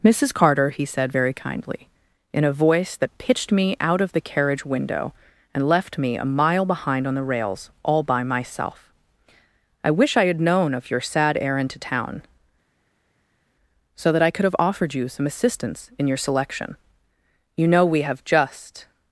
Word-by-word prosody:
"Missus 230 +6 +6
Carter," 145 -4 +4
he 145 0 -4
said 130 -2 -3
very 130 -1 +1
kindly, - - -9 0.4
in 150 +1 +2
a 145 - +3
voice 160 +5 +2
that - - -4
pitched 255 -3 0
me 195 -1 +3
out 170 +4 +2
of 190 -2 -1
the 165 - 0
carriage 140 -1 -1
window 130 - -4 0.4
and 140 0 -1
left 170 +1 +1
me 125 -4 -1
a - - -5
mile 155 +7 +2
behind 140 -8 -1
on 135 0 -2
the 135 - -2
rails, 115 -7 -4
all 155 0 +1
by 125 -2 0
myself, 125 0 -5 0.9
"I 150 - +2
wish 275 - +3
I 185 - +6
had 175 -2 0
known 170 -2 +2
of 125 0 -6
your 125 - -1
sad 150 +2 +1
errand 135 -1 -1
to - - -13
town, - - -5 1.7
so 165 - +1
that 165 0 +4
I 165 - +4
could 200 - -3
have 195 -1 +2
offered 175 -5 0
you 125 -1 -2
some 140 +3 -4
assistance 245 - -3
in 140 - +1
your 135 0 0
selection. 135 0 -3 0.8
You 165 0 +2
know 175 +1 +6
we 160 -3 +2
have 135 -2 -5
just - - 0
145 Hz, 180 wpm, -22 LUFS, 135-175 Hz, 1.7 s, Missus